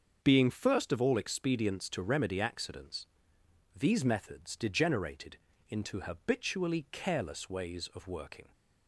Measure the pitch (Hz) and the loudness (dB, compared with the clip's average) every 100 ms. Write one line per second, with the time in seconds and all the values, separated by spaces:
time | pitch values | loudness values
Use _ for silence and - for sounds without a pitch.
0 | _ _ 139 135 127 - 254 277 - 123 | _ _ 6 8 6 4 2 2 0 2
1 | 127 117 - - 135 123 104 95 - - | 2 2 -2 -4 -2 2 0 -2 -6 -6
2 | 92 143 107 92 113 - - - 67 - | -2 0 0 0 -2 -4 -10 -10 -12 -14
3 | - _ _ _ _ _ _ 92 156 226 | -16 _ _ _ _ _ _ -2 2 4
4 | 131 107 - 73 - - 113 95 160 123 | 2 0 -2 -16 -14 -4 -2 2 2 2
5 | 82 67 - - _ _ _ 107 101 98 | -2 -8 -16 -16 _ _ _ -6 -4 -6
6 | - 85 - 262 - 190 170 170 139 - | -6 -6 -2 -2 -2 -2 -2 -2 -6 -6
7 | - 156 85 73 - 92 87 87 - 90 | -2 -2 -2 -8 -8 -6 -6 -6 -10 -12
8 | - 85 69 - - _ _ _ | -8 -8 -8 -16 -20 _ _ _